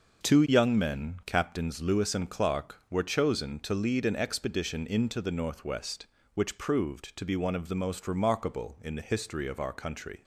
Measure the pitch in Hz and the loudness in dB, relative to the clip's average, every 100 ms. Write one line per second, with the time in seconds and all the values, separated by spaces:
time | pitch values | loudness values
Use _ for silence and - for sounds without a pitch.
0 | _ _ - 143 151 127 120 113 82 69 | _ _ 6 6 8 6 8 4 2 0
1 | 76 90 - 90 85 87 82 80 87 101 | -6 -8 0 0 0 -2 -4 -2 2 2
2 | 101 101 87 - 95 71 - - _ 90 | 2 -2 -4 0 0 0 -6 -20 _ -2
3 | 90 - 147 110 69 71 - 101 113 127 | 0 2 2 2 -4 -8 -4 -2 0 0
4 | 113 - 120 - 123 92 82 80 80 104 | 0 -2 -2 -4 -2 -2 -2 -4 0 0
5 | 120 123 92 85 82 73 73 62 - - | 0 -2 -2 -2 -4 -4 -6 -6 -6 -12
6 | - _ _ - 104 - - 147 78 65 | -14 _ _ -2 -2 -2 0 0 0 -4
7 | - - 90 92 92 90 85 92 95 92 | -14 -8 -2 0 0 -2 -2 -2 -2 -4
8 | - 92 110 110 90 67 58 - 80 76 | -4 0 2 2 -2 -6 -10 -10 -8 -8
9 | - 110 - 80 67 65 65 - 82 73 | -2 -2 -2 -6 -4 -4 -6 -6 -8 -8
10 | - - | -12 -14